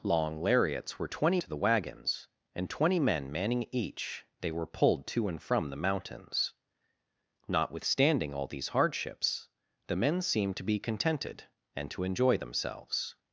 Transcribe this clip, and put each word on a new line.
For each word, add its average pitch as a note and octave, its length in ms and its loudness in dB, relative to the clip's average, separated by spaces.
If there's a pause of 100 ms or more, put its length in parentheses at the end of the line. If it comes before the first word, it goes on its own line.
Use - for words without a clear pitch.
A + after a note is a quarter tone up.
Long D#2 380 2
lariats F2+ 560 2
were E2 140 -2
twenty F3 320 2
to - 80 -8
the D#2 80 -4
wagons, D#2 720 0 (260)
and F#2 140 -2
twenty F3 320 2
men D#2 300 2
manning G#2+ 400 0
each, - 540 -4 (140)
they E2+ 120 -2
were E2 160 -2
pulled F#2 400 4
to G#2+ 200 0
and E2 160 -4
from F#2 280 0
the C#2+ 60 -6
mountains. - 760 -4 (960)
Notwithstanding E2+ 840 2
all C#2 140 -2
these C#2 220 -8
hardships, - 800 -2 (380)
the F2+ 100 0
men D3 240 2
seemed G2 360 0
to F#2+ 60 -8
be G#2+ 160 2
contented - 640 -2 (300)
and D2 160 -4
to F#2 140 -2
enjoy G#2 320 4
themselves. - 800 -6 (160)